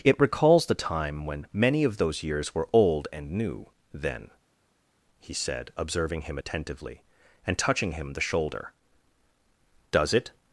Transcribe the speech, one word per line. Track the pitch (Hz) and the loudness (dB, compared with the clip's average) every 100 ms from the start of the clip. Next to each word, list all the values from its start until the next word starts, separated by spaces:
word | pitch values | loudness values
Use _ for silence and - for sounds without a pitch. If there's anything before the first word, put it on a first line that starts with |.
It | 135 - | 4 6
recalls | 143 - 151 170 | 2 6 6 6
the | - | 6
time | - - 82 73 76 | -2 -2 -2 -4 -4
when | 76 73 - | -6 -6 -6
many | 101 123 151 | 2 2 4
of | 143 104 | 0 2
those | 85 76 | -2 0
years | 78 73 73 | -4 -4 -4
were | 80 80 | -4 4
old | 113 98 76 71 | 6 6 2 -4
and | 76 73 | -10 -6
new, | 95 107 57 52 _ _ | -4 -4 -6 -14 _ _
then?" | 73 71 60 52 _ _ _ _ _ _ _ _ _ | -6 -6 -6 -14 _ _ _ _ _ _ _ _ _
he | - | -12
said, | - - 62 - - | -8 -6 -6 -8 -8
observing | 78 87 80 80 | -4 -2 -2 -4
him | 76 69 | -6 -8
attentively, | - 82 78 69 64 58 _ _ _ _ - | -6 -6 -6 -10 -12 -16 _ _ _ _ -4
and | - | -2
touching | - - 101 | 0 0 -2
him | 78 71 | -6 -8
the | 69 | -6
shoulder." | - 85 78 - - _ _ _ _ _ _ _ _ _ _ _ _ | -2 -2 -2 -6 -12 _ _ _ _ _ _ _ _ _ _ _ _
Does | 82 73 | 0 2
it | 107 - _ _ | 0 -2 _ _